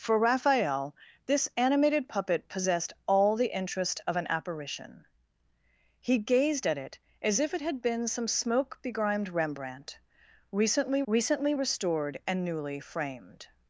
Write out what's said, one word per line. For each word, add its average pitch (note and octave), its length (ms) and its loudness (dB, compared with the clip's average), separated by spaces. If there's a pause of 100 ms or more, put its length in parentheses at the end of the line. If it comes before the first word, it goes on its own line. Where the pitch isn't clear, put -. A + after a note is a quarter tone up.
For A3 160 2
Raphael A3 760 2 (320)
this - 280 2
animated C#4+ 540 2
puppet F#3+ 400 -2
possessed F#3 420 -2 (160)
all G3+ 280 4
the A#3 200 0
interest F#3 520 -4
of F3 100 -2
an F3 120 -2
apparition. D#3+ 760 -6 (960)
He B3 180 2
gazed B3+ 480 2
at D#3 120 2
it C3+ 200 -12 (220)
as G3+ 180 0
if D4+ 140 0
it F4 80 -4
had C#4 220 -4
been A#3 260 -2
some A#3 180 -4
smoke A#3+ 560 -2
begrimed G#3 460 -2
Rembrandt, C#3+ 680 -4 (540)
recently B3+ 540 0
recently C#4 480 2
restored E3+ 720 -2
and F#3 180 -2
newly D3 360 -4
framed. B2+ 680 -8 (240)